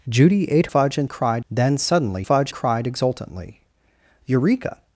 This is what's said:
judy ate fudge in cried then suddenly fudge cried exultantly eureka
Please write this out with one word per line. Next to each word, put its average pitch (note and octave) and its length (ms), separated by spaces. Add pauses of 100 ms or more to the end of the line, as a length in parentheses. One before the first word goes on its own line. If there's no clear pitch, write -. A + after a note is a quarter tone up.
judy E3 400
ate D#3+ 180
fudge C#3 320
in C#3+ 100
cried A#2 440
then B2+ 280
suddenly A2 480
fudge C#3 320
cried A#2 400
exultantly B2 720 (640)
eureka D3+ 520 (180)